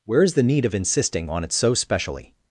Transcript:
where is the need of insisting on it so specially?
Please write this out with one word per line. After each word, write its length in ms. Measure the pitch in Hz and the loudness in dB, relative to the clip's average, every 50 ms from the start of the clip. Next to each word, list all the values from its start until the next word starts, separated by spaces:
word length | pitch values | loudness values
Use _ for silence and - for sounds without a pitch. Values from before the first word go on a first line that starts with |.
| _ | _
where 180 | 104 110 147 185 | 0 2 4 4
is 100 | 185 - | 4 4
the 80 | 143 | 2
need 240 | 123 120 143 147 120 | 2 4 2 2 2
of 80 | 117 - | 0 0
insisting 560 | 98 92 - - - - - - 87 82 76 | -2 -2 0 -2 -2 -2 -2 -4 -4 -4 -4
on 140 | 80 87 85 | -4 -6 -4
it 80 | 82 | -4
so 240 | - - - 117 123 | -2 0 2 2 2
specially? 580 | 117 - _ 104 92 - - 71 65 - _ _ _ _ _ | 0 -2 _ -4 -4 -4 -6 -8 -10 -12 _ _ _ _ _